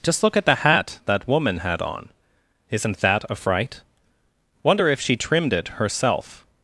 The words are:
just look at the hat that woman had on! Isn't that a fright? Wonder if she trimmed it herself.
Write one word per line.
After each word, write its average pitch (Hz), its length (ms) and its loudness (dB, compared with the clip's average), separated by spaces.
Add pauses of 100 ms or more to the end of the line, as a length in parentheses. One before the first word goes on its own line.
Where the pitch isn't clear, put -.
just - 200 0
look 214 120 2
at 208 100 2
the 143 100 4
hat - 500 2
that 101 220 0
woman 123 320 0
had 85 220 -4
on! - 280 -8 (600)
Isn't 107 300 -4
that 101 300 2
a 104 60 -4
fright? 95 460 -2 (800)
Wonder 185 240 2
if 143 140 0
she 123 160 0
trimmed 156 360 0
it 87 160 -2
herself. - 800 -4 (180)